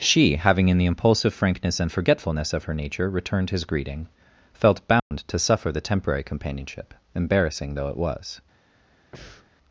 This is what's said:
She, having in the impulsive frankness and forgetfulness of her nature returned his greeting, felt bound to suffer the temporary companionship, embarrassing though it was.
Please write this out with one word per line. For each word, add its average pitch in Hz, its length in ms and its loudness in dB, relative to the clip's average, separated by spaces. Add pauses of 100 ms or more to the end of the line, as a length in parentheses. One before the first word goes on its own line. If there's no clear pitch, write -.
She, 113 320 4
having 92 340 4
in 90 100 4
the 90 80 4
impulsive 110 440 2
frankness 92 480 0
and 85 120 -2
forgetfulness 85 600 0
of 80 100 -4
her 80 100 -6
nature 76 340 -4
returned 92 440 -2
his 87 140 -2
greeting, 73 420 -6 (440)
felt - 360 2
bound 113 400 0
to - 100 -4
suffer 87 340 0
the 76 100 -4
temporary 80 420 -2
companionship, - 720 -10 (180)
embarrassing 85 640 -2
though 69 140 -4
it - 80 -8
was. - 440 -6 (1300)